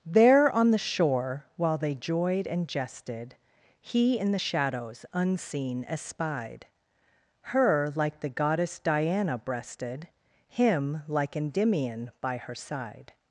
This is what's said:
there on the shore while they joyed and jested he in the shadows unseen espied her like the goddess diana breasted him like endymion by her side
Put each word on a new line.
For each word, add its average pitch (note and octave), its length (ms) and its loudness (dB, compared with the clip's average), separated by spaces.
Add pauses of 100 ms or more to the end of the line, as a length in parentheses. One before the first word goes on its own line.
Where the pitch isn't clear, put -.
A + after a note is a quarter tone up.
there B3 460 8
on A#3 200 4
the A3 60 4
shore C3+ 680 0 (120)
while D#3+ 200 0
they D3 160 -2
joyed F3 540 -2
and F3 200 -2
jested B2 680 -8 (440)
he A#3+ 400 2
in G3+ 140 0
the G3 80 0
shadows B2+ 760 -4
unseen C#3+ 760 -2
espied C3 800 -8 (760)
her D#3+ 540 2
like D3+ 260 -2
the D3 80 -4
goddess D#3 500 -2
diana D#3+ 580 0
breasted B2 680 -8 (400)
him D#3 600 0
like D3 280 -2
endymion C#3+ 760 0 (100)
by B2+ 160 -4
her A#2+ 180 -10
side B2 580 -10 (180)